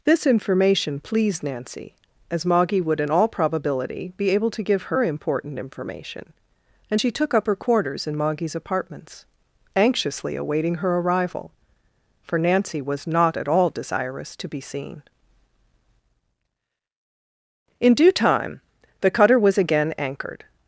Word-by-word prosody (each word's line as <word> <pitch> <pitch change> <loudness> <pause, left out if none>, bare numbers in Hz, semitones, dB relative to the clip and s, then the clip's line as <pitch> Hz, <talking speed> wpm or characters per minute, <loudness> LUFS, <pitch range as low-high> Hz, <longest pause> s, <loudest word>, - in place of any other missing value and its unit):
This 310 +2 +3
information 195 - +2
pleased 210 0 -1
Nancy, 130 -4 -9 0.4
as 170 0 -3
Moggy 180 +2 +3
would 160 -2 -1
in 150 0 -1
all 180 +7 +4
probability 155 - -3
be 200 -1 0
able 210 +4 +2
to 215 +1 -6
give 195 -1 0
her 260 - 0
important 145 - -4
information, 130 - -11 0.6
and 215 0 +1
she 245 +2 +1
took 300 +2 -2
up 220 0 +3
her 205 -2 +1
quarters 225 -7 -1
in 150 0 -4
Moggy's 155 +2 -3
apartments, 185 +3 -7 0.5
anxiously 195 - +1
awaiting 160 +3 -2
her 175 0 0
arrival, 180 0 -2 0.7
for 170 - -2
Nancy 175 -2 +1
was 140 +2 -6
not 165 0 +2
at - - -5
all 175 +1 +4
desirous 130 +1 -6
to - - -8
be 145 - -8
seen. 140 +2 -10 2.8
In 245 0 +7
due 350 +7 +7
time - - +1 0.4
the 190 - +4
cutter 235 +5 +6
was 200 -2 +4
again 160 -3 +2
anchored 140 -1 -7
175 Hz, 140 wpm, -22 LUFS, 150-205 Hz, 2.8 s, In